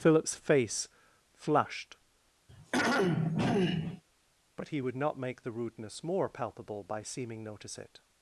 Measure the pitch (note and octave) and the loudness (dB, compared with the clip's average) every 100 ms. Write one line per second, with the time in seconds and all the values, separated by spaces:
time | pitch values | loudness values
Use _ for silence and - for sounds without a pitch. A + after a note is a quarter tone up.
0 | E3+ D#3 - - - D3 A2+ - - _ | 8 6 4 -6 2 4 4 -4 -6 _
1 | _ _ _ _ - D3 A2+ - - - | _ _ _ _ 2 2 2 -6 -12 -20
2 | _ _ _ _ _ - - B3+ A#3 - | _ _ _ _ _ -20 -2 2 2 4
3 | F#3 D#3 D#3+ - - G#3+ F3 E3+ D#3+ - | 4 4 2 2 2 4 4 2 -2 -8
4 | _ _ _ _ _ - C#3+ D3+ B2+ B2 | _ _ _ _ _ -12 -6 -2 -2 0
5 | D3+ C#3 B2+ A#2+ C3 A2+ A#2 - G#2+ - | -2 0 -6 -6 -8 -4 -6 -6 -12 -8
6 | D#3+ F#3+ B2 - A#2 - G#2+ G#2 G2 G#2+ | -4 0 -2 -2 -6 -6 -10 -10 -6 -8
7 | G#2 - A#2+ A2+ G#2+ G#2 G#2+ - G2+ - | -6 -8 -8 -8 -10 -12 -14 -14 -14 -18
8 | _ _ | _ _